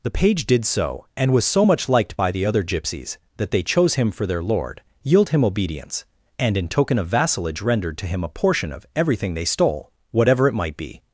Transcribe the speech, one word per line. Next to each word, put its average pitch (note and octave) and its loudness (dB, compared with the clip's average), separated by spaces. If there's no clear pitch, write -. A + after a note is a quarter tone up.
The A2 -4
page F#3+ 2
did A#2+ 2
so, C2+ -4
and C3 0
was G#3+ 4
so G3+ 2
much F#3+ 2
liked B2 2
by F#2 0
the F#2+ -2
other G#2 2
gipsies, D#2+ -6
that G#2 -4
they F#2 0
chose F3 2
him A#2 2
for G2+ -4
their F2 -2
lord, F2 -2
yield F#3+ 4
him D3+ 2
obedience, F#2 -4
and A2+ 0
in F#2 0
token C3+ 0
of E2+ -2
vassalage F#2+ -2
rendered G2 -2
to - -8
him F2+ -4
a E2 -6
portion F3 -2
of C2+ -12
everything B2 0
they E2 -4
stole, E2 -2
whatever B2 4
it A2+ -2
might E2 -4
be. D2 -12